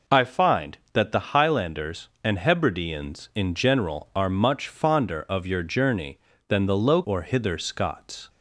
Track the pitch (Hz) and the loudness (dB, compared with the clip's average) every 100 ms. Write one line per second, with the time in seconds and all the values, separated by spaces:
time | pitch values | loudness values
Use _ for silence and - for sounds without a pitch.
0 | _ 139 123 - 180 104 73 - _ 113 | _ 4 4 2 4 4 -2 -14 _ -2
1 | 107 107 - 143 156 143 87 78 78 85 | 0 -2 0 2 2 0 -2 -6 -8 -10
2 | - _ 113 98 131 175 147 90 85 76 | -16 _ -2 0 2 2 2 0 -4 -6
3 | 73 76 - 107 92 85 123 135 90 73 | -8 -12 -8 -2 -2 2 2 2 0 -6
4 | - 98 95 95 120 139 - - 156 156 | -6 -2 0 2 0 0 -8 -2 2 2
5 | 104 80 - 98 92 92 80 123 135 107 | 0 -4 -4 -4 -2 -4 -2 0 2 0
6 | 71 - _ _ _ 104 98 98 117 170 | -6 -12 _ _ _ 0 2 2 2 2
7 | 170 92 85 127 110 80 - - 90 - | 0 -4 -2 -2 -2 -4 -6 -4 -4 -4
8 | - - - _ | -16 -18 -18 _